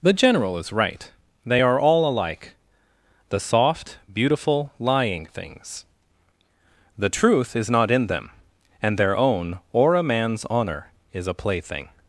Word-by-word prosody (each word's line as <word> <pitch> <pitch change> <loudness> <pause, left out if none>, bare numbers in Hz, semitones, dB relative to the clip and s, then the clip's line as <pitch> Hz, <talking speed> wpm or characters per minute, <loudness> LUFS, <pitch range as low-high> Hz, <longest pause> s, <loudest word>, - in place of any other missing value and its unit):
The 190 +2 +6
General 195 - +3
is 85 - -9
right: - - -2 0.3
they 125 +1 +3
are 125 0 +4
all 155 +2 +4
alike, 105 - -4 0.7
the - - -3
soft, - - 0
beautiful, 145 +4 0
lying 120 -10 0
things. - - -13 1.1
The 100 -1 0
truth 215 - +2
is 115 -1 -3
not 115 -1 +3
in 125 -3 +3
them, - - -5 0.5
and 105 -1 0
their 100 0 +2
own 95 -9 0
or 160 +9 +5
a 175 - +2
man's 115 -4 -1
honor 115 -2 -3 0.2
is 90 0 -8
a 90 - -2
plaything. 90 -2 -6
120 Hz, 145 wpm, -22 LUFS, 100-140 Hz, 1.1 s, The